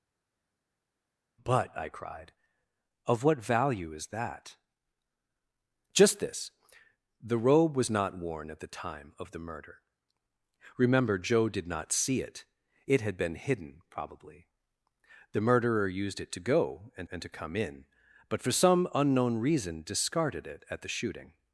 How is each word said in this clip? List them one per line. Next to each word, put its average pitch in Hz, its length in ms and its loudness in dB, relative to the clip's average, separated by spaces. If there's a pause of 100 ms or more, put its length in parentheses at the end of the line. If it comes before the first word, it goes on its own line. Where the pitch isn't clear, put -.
(1400)
"But," 120 340 0
I 80 120 -6
cried, 82 440 -14 (720)
"of 120 180 2
what 151 140 4
value 113 560 0
is 78 140 -12
that?" 104 500 -8 (1400)
"Just - 260 8
this - 320 -8 (720)
the 117 160 -2
robe 143 380 6
was 123 140 2
not 98 280 0
worn 80 320 -8
at 76 100 -12
the - 160 -14
time 76 420 -10
of 90 140 -12
the 85 80 -12
murder. 82 420 -14 (960)
Remember, 123 400 4
Joe 113 320 2
did 95 180 -4
not 82 260 -4
see 123 280 0
it - 220 -12 (440)
it 135 160 2
had 98 160 -4
been 85 160 -2
hidden, 80 560 -6
probably. 78 560 -12 (880)
The 104 100 0
murderer 117 440 4
used 95 340 -4
it - 120 -10
to 92 80 -10
go 101 560 -2
and 87 140 -10
and 87 100 -8
to - 80 -12
come 82 280 -8
in, 73 300 -4 (420)
but 110 120 -2
for 127 120 0
some 180 420 6
unknown 127 440 4
reason 107 440 -2
discarded 98 640 -4
it 73 240 -14
at 87 120 -8
the 92 60 -12
shooting." 76 460 -8 (200)